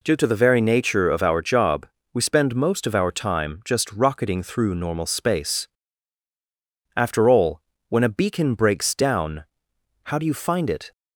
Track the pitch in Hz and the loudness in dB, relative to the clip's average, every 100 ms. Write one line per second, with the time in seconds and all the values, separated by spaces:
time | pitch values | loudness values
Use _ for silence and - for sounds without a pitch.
0 | - 156 127 107 123 123 110 120 - 107 | 0 0 2 4 4 4 4 2 2 0
1 | 90 82 90 82 80 123 95 73 - _ | 2 2 2 0 0 2 2 0 -4 _
2 | _ 123 - 151 139 120 151 196 - 104 | _ -6 0 2 2 0 -2 -2 -2 0
3 | 90 - 107 85 76 78 - 120 - 104 | -2 -2 -4 -4 -4 -8 -4 -2 -2 0
4 | 135 131 104 92 90 - 107 87 87 82 | -2 0 -4 -4 -4 -2 -2 -2 -4 -4
5 | 82 - 120 87 73 - - _ _ _ | -4 -4 -2 -2 -4 -6 -8 _ _ _
6 | _ _ _ _ _ _ _ _ _ - | _ _ _ _ _ _ _ _ _ -2
7 | 120 - 113 123 82 78 _ _ _ 117 | 0 4 6 6 4 -4 _ _ _ 0
8 | 120 107 202 - 151 113 110 101 - - | 2 0 -4 0 -2 2 2 2 -4 0
9 | 135 107 78 78 - _ _ _ _ _ | 0 0 -4 -8 -14 _ _ _ _ _
10 | - 147 160 143 - 175 151 76 - _ | -8 -4 -4 -4 -4 -2 -2 -4 -8 _
11 | _ | _